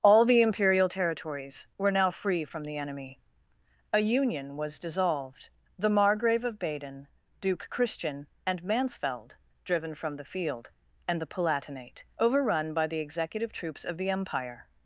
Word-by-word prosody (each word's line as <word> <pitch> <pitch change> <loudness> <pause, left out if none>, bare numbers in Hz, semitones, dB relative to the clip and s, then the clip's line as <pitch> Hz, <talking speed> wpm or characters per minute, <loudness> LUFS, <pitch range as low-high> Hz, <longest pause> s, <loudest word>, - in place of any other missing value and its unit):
All 215 +3 +10
the 240 -1 +8
imperial 190 -4 +5
territories 155 -7 -2
were 200 0 +3
now 190 -1 +4
free 180 -2 -1
from 155 +1 -8
the 150 0 -7
enemy; 140 -3 -7 0.7
a 210 - +6
Union 210 - 0
was 150 0 -2
dissolved; 165 -6 -1 0.3
the 215 +3 +2
Margrave 215 +3 +4
of 240 -3 -3
Baden, 140 -5 -6 0.3
Duke 190 -2 -2
Christian, 155 - -2 0.2
and 185 -2 -2
Mansfeld, 205 - -2 0.3
driven 165 -2 -1
from 155 -1 -5
the 145 - -11
field, 155 -9 -5 0.4
and 170 -2 0
the 160 - -4
Palatinate 140 -7 -3
overrun 225 - +2
by 160 0 +2
the 160 0 -4
executive 165 +9 -3
troops 160 -4 -5
of 175 0 -5
the 190 +1 -1
empire. 130 - -3
170 Hz, 150 wpm, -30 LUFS, 145-205 Hz, 0.7 s, All